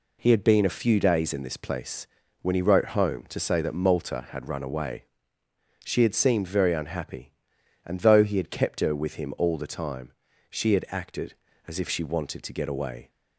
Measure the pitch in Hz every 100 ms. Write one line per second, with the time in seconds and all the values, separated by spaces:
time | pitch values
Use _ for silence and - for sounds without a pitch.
0 | _ _ 123 113 113 107 98 - 117 107
1 | 92 85 82 71 65 - - 67 - -
2 | - _ _ _ 92 92 92 95 - 104
3 | 90 64 - - - 87 80 85 95 90
4 | - 64 - 67 65 71 67 78 71 58
5 | _ _ _ _ _ _ _ _ - -
6 | 113 - 131 113 90 101 92 82 76 85
7 | 85 69 64 _ _ _ _ _ - 90
8 | 110 107 107 101 85 - 131 - 85 76
9 | 76 - 71 - 87 82 73 - 78 65
10 | 64 _ _ _ _ - 113 98 - 95
11 | 87 - 82 - _ _ - 85 87 -
12 | 76 82 71 71 - 64 71 69 69 60
13 | - _ _